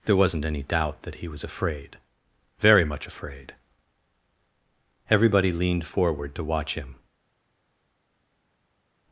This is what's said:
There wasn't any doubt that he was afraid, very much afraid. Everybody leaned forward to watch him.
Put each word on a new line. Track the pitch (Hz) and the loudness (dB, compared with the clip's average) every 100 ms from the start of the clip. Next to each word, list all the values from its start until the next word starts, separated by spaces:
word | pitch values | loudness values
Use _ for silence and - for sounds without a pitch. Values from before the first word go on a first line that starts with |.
There | - | 2
wasn't | 98 95 82 | 4 4 2
any | 78 73 | -4 -4
doubt | 69 85 78 73 | -2 -2 -2 -6
that | - | -14
he | - 85 | -10 -12
was | 73 | -10
afraid, | 82 - 90 73 69 - _ _ _ _ _ _ | -12 -6 -6 -6 -14 -20 _ _ _ _ _ _
very | 107 104 | 6 6
much | 78 73 | 4 -4
afraid. | - - 73 69 67 - _ _ _ _ _ _ _ _ _ _ _ _ _ _ - | -10 -12 -14 -14 -18 -20 _ _ _ _ _ _ _ _ _ _ _ _ _ _ 0
Everybody | 107 110 98 92 | 4 6 4 2
leaned | 85 90 87 80 | 0 0 0 -2
forward | - 87 73 71 78 | 0 0 0 -6 -8
to | |
watch | 78 80 73 - | -4 -4 -4 -10
him. | 69 65 _ _ _ _ _ _ _ _ _ _ _ _ _ _ _ _ _ _ _ _ _ | -10 -18 _ _ _ _ _ _ _ _ _ _ _ _ _ _ _ _ _ _ _ _ _